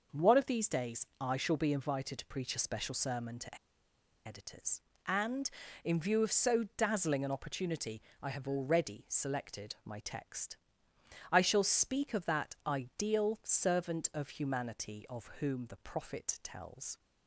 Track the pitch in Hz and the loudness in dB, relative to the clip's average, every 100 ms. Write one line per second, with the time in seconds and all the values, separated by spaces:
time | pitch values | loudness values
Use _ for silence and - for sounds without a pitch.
0 | _ 143 180 254 262 240 208 135 123 117 | _ 4 8 8 6 -2 0 0 -2 -8
1 | - _ 131 131 - 156 151 143 139 135 | -12 _ -2 0 2 2 4 2 0 -2
2 | - 123 - 139 127 - - 107 - 127 | -4 -8 -6 -6 -4 -4 -2 -4 -4 -2
3 | 135 123 117 120 - - _ _ _ _ | -2 -2 -4 -8 -10 -14 _ _ _ _
4 | _ _ 110 107 - - - - _ _ | _ _ -14 -12 -14 -10 -8 -8 _ _
5 | - 190 220 262 269 - - - - 170 | -2 0 0 -2 -4 -8 -16 -8 0 2
6 | 170 220 220 - 254 233 220 - 214 214 | 4 4 4 4 4 4 2 0 0 2
7 | 170 139 139 135 - - 180 160 117 110 | 2 2 2 -2 -4 -4 -2 -2 -4 -8
8 | - - 135 127 135 139 131 170 160 107 | -14 -10 -6 -6 -2 -2 4 4 4 -10
9 | - - 139 139 - - 104 - - 107 | -6 -4 -2 -4 -4 -12 -12 -12 -10 -8
10 | - - - - - - _ _ _ _ | -8 -10 -10 -10 -10 -12 _ _ _ _
11 | - - - 180 185 208 196 - - 269 | -20 -20 4 6 6 4 4 2 2 0
12 | 285 202 175 151 - - - 139 127 - | 0 -2 0 0 -2 -6 -2 -2 -2 -4
13 | 208 214 208 220 - - 185 180 170 165 | 0 4 2 0 -2 2 4 2 2 -2
14 | - 156 143 - 139 131 120 110 - 104 | -2 -4 -6 -4 0 0 -2 -6 -8 -10
15 | - 123 - - 143 131 120 - - 156 | -8 -10 -10 -4 -2 -2 -6 -10 -6 -6
16 | - - - - - 98 85 - - - | -4 -6 -4 -6 -10 -10 -12 -10 -12 -12
17 | _ _ | _ _